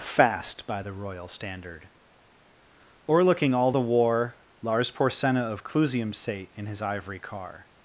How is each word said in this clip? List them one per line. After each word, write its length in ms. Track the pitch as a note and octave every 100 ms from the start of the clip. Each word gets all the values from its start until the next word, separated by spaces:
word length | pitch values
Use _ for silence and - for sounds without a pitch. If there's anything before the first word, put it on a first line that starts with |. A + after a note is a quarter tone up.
Fast 640 | - - B2+ F#2+ - -
by 160 | - G2+
the 140 | G2
royal 340 | G2 G2+ F#2 F2+
standard 600 | - G#2 F#2 F2+ E2 - _ _ _ _ _ _ _ _ _ - - -
O'erlooking 460 | D#3+ F#3 E3+ C#3+
all 160 | B2+ B2+
the 100 | C3+
war, 560 | A#2+ A#2+ A#2 A#2 A#2+ - _ _
Lars 300 | A#2 A2+ B2
Porsena 500 | - C3+ - C3+ B2+
of 220 | A#2 G#2
Clusium 500 | - D3+ D3+ B2 A2
Sate 380 | - - G2+ F#2
in 120 | - G#2
his 160 | G#2
ivory 380 | G#2 G2+ F#2+ F#2+
car. 480 | - G#2 F2+ D2+ - _